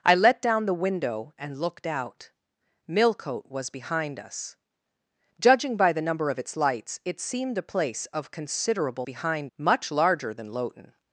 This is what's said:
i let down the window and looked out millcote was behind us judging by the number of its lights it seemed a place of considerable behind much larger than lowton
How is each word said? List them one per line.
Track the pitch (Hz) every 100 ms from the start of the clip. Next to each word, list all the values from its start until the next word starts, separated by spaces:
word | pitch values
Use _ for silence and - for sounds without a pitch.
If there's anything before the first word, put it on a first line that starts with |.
i | -
let | 180 220 254
down | 240 220
the | 214 175
window | 190 190 135 110 135 _
and | 147 139
looked | 170 -
out | 165 147 120 _ - _ _ _ _ _ -
millcote | 175 233 220 151 123
was | - 135 131
behind | 135 - 165 151 139
us | 104 - - _ _ _ _ _ _ _ _ _
judging | 240 262 277 214
by | 185
the | 160
number | 160 160 151
of | 135
its | - 156
lights | 143 123 - -
it | 180 170
seemed | - 247 262 214
a |
place | - 196 147 110 -
of | 160 143
considerable | - 151 - - 208 143 123
behind | 127 120 165 156 143 -
much | 151 247 -
larger | 147 170 165 120
than | 113 107
lowton | 120 123 - 98 _ _